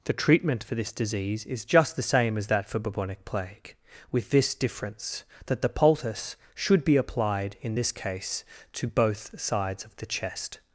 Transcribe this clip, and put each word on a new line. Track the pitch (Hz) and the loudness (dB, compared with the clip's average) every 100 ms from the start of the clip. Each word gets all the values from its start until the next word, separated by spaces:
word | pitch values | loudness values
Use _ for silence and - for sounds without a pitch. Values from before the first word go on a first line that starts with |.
The | - | -4
treatment | - - 160 170 113 | 0 6 6 4 -2
for | - | -4
this | 117 110 | -4 -4
disease | - 107 107 98 110 | -4 -2 -2 -2 -4
is | - 120 | -6 -8
just | - 165 151 | 4 4 4
the | - | -4
same | - 131 117 107 | 0 2 2 -2
as | 104 | 0
that | 104 98 | 0 0
for | 110 | -4
Bubonic | 107 101 95 95 | -4 -4 -6 -6
Plague, | - 101 92 - - - _ - - | -6 -6 -6 -12 -20 -20 _ -20 -4
with | 127 - | -4 4
this | 139 131 | 2 2
difference | - 123 - 101 104 - - - - | -2 -4 -4 -10 -8 -10 -10 -14 -20
that | - 127 | -6 -2
the | 123 | -2
poultice | - 156 156 117 - - - _ | 4 4 4 -2 -8 -12 -14 _
should | - - 190 156 | -8 4 4 6
be | 139 | 4
applied | 120 - 107 101 101 - | 2 0 0 0 -4 -6
in | 117 | -4
this | 113 117 | -2 -2
case | - 101 95 - - - - - | -4 -6 -6 -6 -8 -10 -20 -14
to | - | -6
both | 110 - 110 104 - - | -2 2 2 0 -10 -10
sides | - 107 95 98 - | -2 0 -2 -4 -12
of | - | -14
the | 110 | -8
chest. | - 95 - - - _ | -6 -6 -8 -12 -14 _